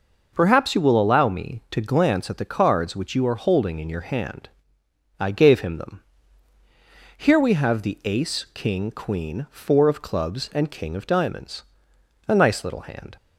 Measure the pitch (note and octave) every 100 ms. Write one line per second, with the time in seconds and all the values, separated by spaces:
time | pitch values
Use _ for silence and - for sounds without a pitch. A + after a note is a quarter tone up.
0 | _ _ _ - F3 B3+ C4+ G#3 C#3+ A#2
1 | G#2 C3 B2+ F2 E2 A#2 _ - G#2+ C3+
2 | E3+ F#2+ - G2+ - - F#3 F#2 F2 G2
3 | F#2+ C3 B2 A#2 - F3 F#2+ D#2+ D#2+ D#2+
4 | - C3 D2+ - - _ _ _ _ _
5 | _ _ G2 G#2 D3+ B2 F#2 D#2+ - G2
6 | _ _ _ _ _ _ _ _ _ -
7 | - _ - D#4 C4 E3+ C3 A2+ G#2 -
8 | G#2 G#2+ D#3 - - - A2+ F#2 G#2 -
9 | - F#2+ D#2+ G2 D3 - - C#3+ D3+ D3
10 | - F2 D#2+ A#2 - D3 D3+ - D#2 F2
11 | - F3+ D3 - - - _ _ _ _
12 | _ _ - G#3+ C#3+ - F2+ - - -
13 | - - _